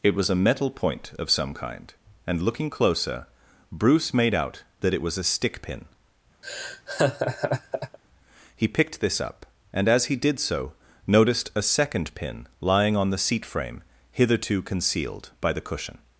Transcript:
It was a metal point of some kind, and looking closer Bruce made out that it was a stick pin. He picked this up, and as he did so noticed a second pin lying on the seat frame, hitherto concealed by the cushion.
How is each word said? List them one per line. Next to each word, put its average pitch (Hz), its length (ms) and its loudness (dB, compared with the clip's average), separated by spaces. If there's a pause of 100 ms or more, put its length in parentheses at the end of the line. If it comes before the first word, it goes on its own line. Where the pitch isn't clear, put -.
It 101 120 4
was 95 160 0
a 95 40 4
metal 123 360 2
point - 480 -4
of 78 100 -6
some 69 240 0
kind, 57 400 -12 (320)
and 87 160 0
looking 123 300 -2
closer 80 560 0 (440)
Bruce 123 420 2
made 117 200 4
out 76 300 -2 (180)
that 92 140 2
it 71 60 -2
was 85 160 -2
a 92 60 -4
stick - 380 -2
pin. - 240 -10 (2750)
He 110 140 0
picked - 320 -2
this 98 180 -2
up, - 280 -8 (260)
and 101 160 2
as 127 160 4
he - 100 -2
did 139 240 0
so 65 340 -4 (340)
noticed 110 480 4
a 104 80 0
second 120 500 0
pin 62 340 -8 (140)
lying 101 340 4
on 98 140 2
the 95 80 0
seat - 280 -2
frame, 60 380 -6 (280)
hitherto 110 500 2
concealed 76 680 -4 (100)
by 85 120 0
the 80 80 -4
cushion. - 400 -10 (180)